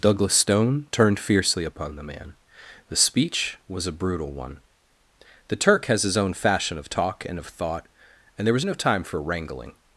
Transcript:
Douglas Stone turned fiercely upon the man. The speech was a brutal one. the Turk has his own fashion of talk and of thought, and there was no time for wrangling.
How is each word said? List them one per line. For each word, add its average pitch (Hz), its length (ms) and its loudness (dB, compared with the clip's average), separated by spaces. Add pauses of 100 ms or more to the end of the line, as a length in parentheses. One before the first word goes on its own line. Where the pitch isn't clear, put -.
Douglas 101 320 4
Stone 123 580 4
turned 104 280 4
fiercely 95 440 2
upon 76 320 -8
the 73 80 -14
man. 73 300 -14 (560)
The 82 60 -8
speech - 720 0
was 92 180 -6
a 90 60 -2
brutal 82 420 -4
one. 67 280 -12 (880)
the - 80 -2
Turk - 300 2
has 107 180 2
his 95 120 0
own 98 160 2
fashion 92 460 0
of 76 100 -12
talk - 400 -2
and 87 100 -8
of 82 100 -12
thought, 80 400 -6 (500)
and 107 100 0
there 117 60 4
was 131 100 0
no 190 120 -4
time 110 280 0
for 87 180 -6
wrangling. 73 520 -6 (240)